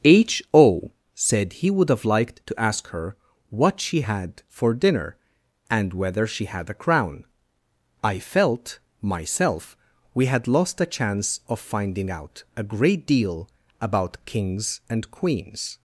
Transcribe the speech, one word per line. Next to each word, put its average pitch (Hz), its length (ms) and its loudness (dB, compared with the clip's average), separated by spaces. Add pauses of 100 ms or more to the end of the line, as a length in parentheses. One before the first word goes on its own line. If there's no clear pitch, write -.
H. 196 380 6 (120)
O. 123 380 6 (220)
said 101 400 -2
he - 160 0
would 190 200 2
have 117 160 0
liked 110 420 0
to - 120 -8
ask 110 280 -2
her 85 280 -8 (340)
what 147 300 0
she - 220 -2
had 98 480 -4
for - 260 0
dinner 127 440 0 (520)
and 104 240 0
whether 92 320 -2
she 110 200 -6
had 87 240 -10
a 101 40 -10
crown. 113 500 -2 (800)
I 101 160 0
felt, 143 600 -2 (220)
myself, 95 760 -2 (380)
we 131 120 2
had 127 220 0
lost 156 320 0
a 175 60 2
chance 101 600 -4
of 113 120 -4
finding 98 500 -4
out 78 340 -12 (120)
a 110 80 -6
great 131 440 0
deal 98 440 0 (320)
about 98 440 -2
kings 101 640 -4
and 113 200 -4
queens. - 680 -4 (180)